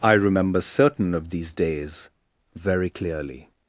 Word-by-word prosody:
I 110 -1 +7
remember 95 -3 +3
certain 135 -10 +4
of 85 -1 -4
these 85 -2 -7
days 75 -1 -3 0.5
very 90 -2 -1
clearly. 75 -8 -8
90 Hz, 130 wpm, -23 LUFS, 80-95 Hz, 0.5 s, I